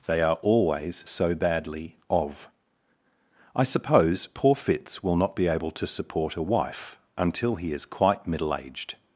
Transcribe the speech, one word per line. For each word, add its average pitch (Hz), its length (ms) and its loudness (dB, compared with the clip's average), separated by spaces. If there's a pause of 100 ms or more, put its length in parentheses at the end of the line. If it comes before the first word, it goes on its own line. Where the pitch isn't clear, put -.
They 82 140 2
are 80 200 2
always 87 640 0
so 87 300 0
badly 80 600 -2 (120)
of. 73 400 -2 (1080)
I 127 60 2
suppose 104 640 2
poor - 280 4
Fitz - 480 -2
will 90 140 2
not 92 180 2
be 90 140 0
able 80 240 -2
to - 140 -6
support - 500 -4
a 82 60 -4
wife 85 560 -4 (180)
until 95 400 0
he 82 160 -6
is 71 120 -6
quite - 420 0
middle 78 280 -2
aged." 67 440 -8 (180)